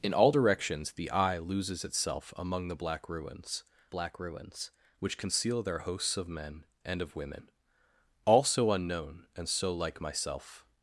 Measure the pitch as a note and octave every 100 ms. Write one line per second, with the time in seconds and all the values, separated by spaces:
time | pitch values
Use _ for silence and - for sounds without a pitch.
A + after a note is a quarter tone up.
0 | G#2 F#2 B2+ D3+ A#2 F#2+ - D#2 D#2 -
1 | F2 F#2+ F#2+ F2+ E2 F#2+ F#2 F2 - -
2 | - - - - F2+ F#2 F2+ E2 E2+ D#2+
3 | - E2 D2 - - - _ _ _ F2+
4 | E2+ - F2 D#2 - - - _ _ _
5 | G2 - G2 - A2+ A#2+ G2 E2 F2+ F2+
6 | - - F2 E2 D2+ D2+ - _ - F2+
7 | E2 - C#2+ - - _ _ _ _ _
8 | _ _ - A#2 C#3+ - A2+ G2 F2 E2+
9 | D2 E2+ - - E2+ - F#2+ F2 E2 -
10 | D#2 - D2 C2+ - - _ _